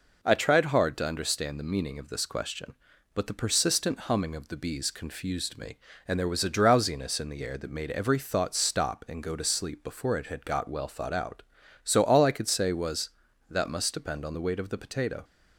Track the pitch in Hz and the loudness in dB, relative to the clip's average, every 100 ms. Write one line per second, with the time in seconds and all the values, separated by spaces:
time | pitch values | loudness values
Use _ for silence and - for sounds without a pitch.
0 | _ _ - 110 - 156 160 135 82 73 | _ _ 2 4 6 6 6 4 4 2
1 | 78 80 78 - 76 73 76 98 78 69 | -4 -2 -2 -2 -4 -4 -2 -2 -2 -6
2 | 67 - - 58 - - - - _ _ | -8 -6 -4 -4 -6 -8 -12 -16 _ _
3 | _ - - - 110 - 170 - 175 139 | _ -6 -6 -4 0 2 4 2 0 -4
4 | - 113 80 78 73 78 85 71 69 - | 0 0 0 -6 -8 -6 -4 -2 -4 -6
5 | 82 - 92 90 - - - - - - | -10 -6 -4 -4 -4 -8 -14 -14 -20 -16
6 | - 92 90 87 95 98 110 123 98 71 | -4 -2 0 0 0 6 8 8 4 -4
7 | 65 - 76 71 64 67 65 73 69 - | -6 -6 -6 -8 -8 -8 -8 -6 -4 -2
8 | 104 139 - 98 90 - - - 69 - | 0 0 0 0 0 0 0 0 -2 -2
9 | - 80 78 80 76 - 85 73 76 - | -10 -8 -6 -4 -2 -2 -4 -8 -12 -6
10 | 127 92 76 76 - 71 - 73 69 - | -2 -2 -4 -10 -2 -2 -2 -6 -6 -6
11 | 65 90 - - _ _ - - - 110 | -4 -2 -4 -10 _ _ -20 -12 2 4
12 | 107 135 143 131 107 - 95 85 85 76 | 8 8 8 4 -2 2 2 2 -2 -2
13 | - _ _ _ _ 90 - 82 - - | -6 _ _ _ _ -2 -2 -2 -2 -4
14 | - 76 76 82 90 92 95 87 - 135 | -6 -6 -4 -2 -2 -2 -4 -8 -6 -4
15 | 123 - - _ _ | -4 -4 -12 _ _